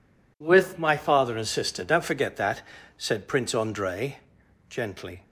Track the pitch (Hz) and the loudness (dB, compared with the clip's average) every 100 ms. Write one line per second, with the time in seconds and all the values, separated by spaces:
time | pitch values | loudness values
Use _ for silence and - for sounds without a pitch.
0 | _ _ _ _ 151 190 185 - 160 147 | _ _ _ _ 6 6 6 -2 0 2
1 | - 147 123 113 107 - 107 - 90 147 | 4 4 4 -2 -2 -2 -4 -6 0 0
2 | - 147 107 - 101 117 - - - _ | 0 -2 -2 0 -2 -2 -10 -20 -20 _
3 | - 107 95 135 117 123 110 104 95 90 | -4 -4 0 -2 0 -2 -2 -2 -4 -2
4 | 139 - _ _ _ _ _ - 113 92 | -6 -8 _ _ _ _ _ -8 -6 -8
5 | 92 87 _ | -14 -14 _